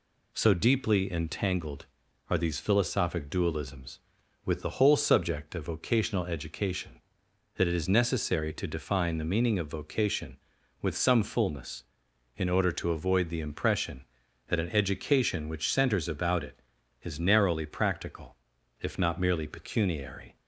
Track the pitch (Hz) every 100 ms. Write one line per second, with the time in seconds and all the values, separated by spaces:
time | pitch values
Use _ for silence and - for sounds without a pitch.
0 | _ _ _ - 110 90 113 131 117 101
1 | 95 85 80 - 101 92 78 71 - _
2 | _ _ _ 87 82 76 - 101 92 101
3 | 87 87 71 92 87 78 67 65 64 -
4 | _ _ _ _ - 85 85 - 139 143
5 | - 117 85 76 - 85 78 82 - 113
6 | 104 95 87 82 82 - 98 92 - -
7 | _ _ _ _ _ - 87 87 80 107
8 | 123 117 - 85 78 78 87 80 - 98
9 | 85 80 80 101 120 101 76 78 73 -
10 | 107 - - 64 _ _ _ _ 95 -
11 | - 123 98 - 101 71 - - _ _
12 | _ _ _ - 90 90 90 82 87 82
13 | 90 92 85 80 76 76 113 104 - 69
14 | - _ _ _ _ 82 87 107 98 98
15 | - 139 120 87 78 80 - - 135 101
16 | 82 76 87 90 67 - _ _ _ _
17 | - 73 87 107 98 80 76 - 104 92
18 | 85 - 64 _ _ _ _ _ - -
19 | 87 85 90 85 76 - - 113 98 78
20 | 65 67 - _